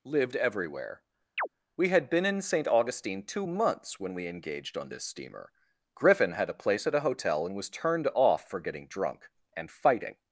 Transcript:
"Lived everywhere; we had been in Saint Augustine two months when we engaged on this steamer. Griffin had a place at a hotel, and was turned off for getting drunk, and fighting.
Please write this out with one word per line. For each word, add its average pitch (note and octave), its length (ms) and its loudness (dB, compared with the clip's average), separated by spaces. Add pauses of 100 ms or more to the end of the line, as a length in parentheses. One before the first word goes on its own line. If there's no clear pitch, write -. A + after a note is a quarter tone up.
"Lived C3 320 2
everywhere; E2+ 680 -2 (720)
we F3+ 140 2
had E3+ 220 4
been F3 160 2
in G3 160 -2
Saint D#3+ 240 0
Augustine A2 580 0
two G3 220 -4
months F3+ 560 -2
when F#2 120 -6
we F2+ 140 -6
engaged D#2+ 500 -8
on C#2+ 120 -8
this B1+ 180 -12
steamer. A#1 480 -12 (440)
Griffin C#3 360 6
had F#2 180 0
a - 60 -8
place G#2 320 0
at C#3+ 80 0
a D3 60 2
hotel, E2+ 440 0
and F#2+ 120 -6
was G2 120 -8
turned E3 460 -2
off A2 340 4
for F#2 120 -6
getting D2+ 260 -8
drunk, D#2 440 -6 (260)
and E2 120 -10
fighting. - 460 2 (160)